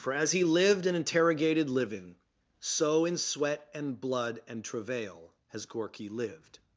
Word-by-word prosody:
For 130 - -2
as 155 +2 +3
he 180 +1 +4
lived 185 +3 +5
and 180 -1 +1
interrogated 160 -2 +3
living, 110 -9 -3 0.4
so 160 0 +2
in 170 0 0
sweat 150 0 -1
and 145 -5 -6
blood 120 -3 -3
and 115 -2 -10
travail 105 -9 -7 0.2
has 110 -1 -10
Gorky 110 -1 -9
lived. 110 0 -9
135 Hz, 150 wpm, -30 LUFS, 115-160 Hz, 0.4 s, lived